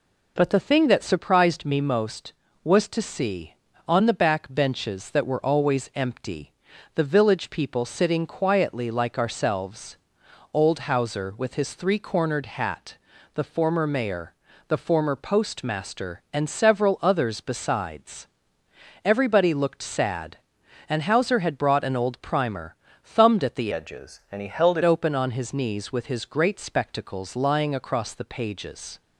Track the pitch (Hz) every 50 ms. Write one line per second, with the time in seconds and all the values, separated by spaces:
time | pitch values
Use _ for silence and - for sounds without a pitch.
0 | _ _ _ _ _ _ _ - 180 - - 196 - - 285 311 320 262 208 -
1 | - - 190 170 - - 185 180 180 175 165 - - 147 143 143 143 143 127 113
2 | 110 113 - - _ - _ _ _ _ _ _ _ 151 185 208 208 - - 233
3 | - - - - 143 107 95 87 80 - _ _ _ _ _ _ _ - 165 190
4 | 214 233 208 - 185 160 156 156 - - 131 151 143 131 127 - - 117 98 95
5 | - - - 151 - - 131 113 - 131 143 147 143 147 139 135 - - _ 143
6 | 131 127 127 - - 110 87 78 73 _ _ _ _ _ - - - _ _ -
7 | 151 135 151 202 214 214 196 170 - - - - 147 - - 123 120 - - -
8 | 180 165 170 165 165 - - - 196 185 202 196 170 - - 117 120 117 113 120
9 | 120 120 - - 120 117 - - - 120 104 95 95 95 107 - - - - _
10 | _ _ _ _ _ _ - - - _ - 147 156 160 165 - - - 135 123
11 | 120 113 - 101 95 95 98 117 127 123 - - 143 - - - 175 185 208 202
12 | - - - 175 165 160 151 147 131 - - - 120 101 82 - _ - - _
13 | _ _ - - - _ _ - 143 - _ 165 160 160 165 165 156 151 143 135
14 | 117 104 92 85 85 - _ _ _ _ - - _ _ 160 139 - - 170 160
15 | 151 147 139 - - - 196 208 214 - - - - 123 107 98 95 - - -
16 | 98 90 85 - _ _ - 147 151 147 - - 220 220 214 185 208 196 190 -
17 | - 180 196 175 131 113 107 - _ - 123 - - - 131 107 92 82 78 71
18 | _ - - - - _ _ _ _ _ _ _ _ _ _ _ - - - -
19 | _ 185 214 233 269 240 214 202 180 175 156 143 139 131 - _ - - - -
20 | 127 104 92 85 80 78 - _ _ _ _ _ _ _ - - - - 156 156
21 | 143 175 220 240 247 - 254 220 170 170 143 - 143 139 139 143 - 131 131 123
22 | 120 131 123 _ - - - 147 127 117 101 87 80 80 - _ _ _ _ _
23 | _ - - - 220 233 233 190 139 120 _ - 120 104 92 82 78 - 71 64
24 | 67 - - - _ _ 98 101 101 98 - - 160 175 175 165 165 170 165 165
25 | - 156 147 135 131 127 113 131 123 - - 139 131 113 104 104 - - - 123
26 | - - 127 117 - _ - 143 165 185 - - - - _ 135 117 _ - 117
27 | - - 98 95 95 95 - 123 135 139 147 151 151 147 143 131 - - 139 120
28 | 107 - - - 120 _ - - 120 107 101 92 - 78 - - - - - -
29 | _ _ _